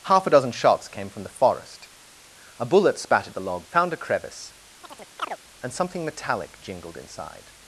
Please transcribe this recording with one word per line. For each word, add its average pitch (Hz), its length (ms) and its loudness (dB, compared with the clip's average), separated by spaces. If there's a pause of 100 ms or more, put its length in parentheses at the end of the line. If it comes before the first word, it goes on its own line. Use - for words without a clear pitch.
Half 190 200 4
a 180 60 2
dozen 135 200 6
shots - 360 2
came 101 220 -12
from 104 140 -12
the - 140 -14
forest. - 520 0 (680)
A 120 60 -4
bullet 160 320 4
spattered 98 380 0
the 95 60 -8
log 90 300 -8
found 175 220 0
a - 40 -8
crevice, - 580 -6 (1080)
and 127 100 -8
something 180 320 -4
metallic 117 560 -6
jingled 85 340 -14
inside. - 540 -16 (180)